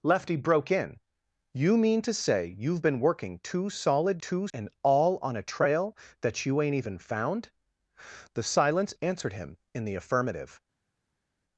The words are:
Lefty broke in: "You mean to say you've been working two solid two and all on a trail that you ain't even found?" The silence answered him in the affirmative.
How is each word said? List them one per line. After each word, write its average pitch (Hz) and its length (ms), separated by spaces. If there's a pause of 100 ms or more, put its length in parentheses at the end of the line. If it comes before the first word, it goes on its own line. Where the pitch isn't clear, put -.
Lefty 175 320
broke 156 360
in: 151 280 (540)
"You 165 240
mean 220 240
to 220 120
say 92 440
you've 151 240
been 147 220
working 113 380
two 185 300
solid 165 540
two 185 360
and 107 160 (140)
all 151 380
on 127 140
a 101 60
trail 160 560 (220)
that - 260
you 139 160
ain't 147 140
even 110 240
found?" 135 500 (840)
The 117 100
silence 165 580
answered 156 320
him 80 240 (160)
in 117 100
the 101 120
affirmative. 101 680 (960)